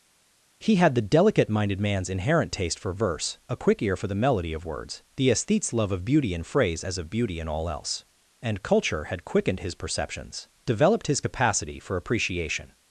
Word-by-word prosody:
He 220 Hz, -1 st, +4 dB
had 175 Hz, -6 st, +6 dB
the 120 Hz, -, +2 dB
delicate 165 Hz, -, +5 dB
minded 105 Hz, -2 st, 0 dB
man's 100 Hz, -3 st, 0 dB
inherent 95 Hz, -1 st, +1 dB
taste -, -, -2 dB
for -, -, -5 dB
verse, -, -, -2 dB
a -, -, -2 dB
quick 205 Hz, -7 st, +2 dB
ear 100 Hz, -5 st, +1 dB
for 95 Hz, -, -6 dB
the 100 Hz, -, -4 dB
melody 100 Hz, -, +1 dB
of 80 Hz, +3 st, -8 dB
words, 80 Hz, -, -9 dB
the 130 Hz, -1 st, +4 dB
aesthete's 210 Hz, -, +1 dB
love 110 Hz, -4 st, +1 dB
of 95 Hz, -3 st, -3 dB
beauty 125 Hz, -, +2 dB
in 85 Hz, -, -6 dB
phrase 80 Hz, 0 st, +1 dB
as 95 Hz, 0 st, -4 dB
of 80 Hz, -3 st, -8 dB
beauty 110 Hz, -7 st, -2 dB
in 80 Hz, -, -7 dB
all 80 Hz, +2 st, -3 dB
else; -, -, -4 dB, 0.4 s
and 105 Hz, -4 st, -4 dB
culture 210 Hz, +1 st, +1 dB
had -, -, -7 dB
quickened 195 Hz, -, 0 dB
his 90 Hz, -1 st, -6 dB
perceptions, -, -, -6 dB, 0.2 s
developed -, -, +3 dB
his -, -, +2 dB
capacity 75 Hz, -1 st, 0 dB
for -, -, -6 dB
appreciation. 85 Hz, -5 st, -2 dB
100 Hz, 195 wpm, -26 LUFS, 90-130 Hz, 0.4 s, had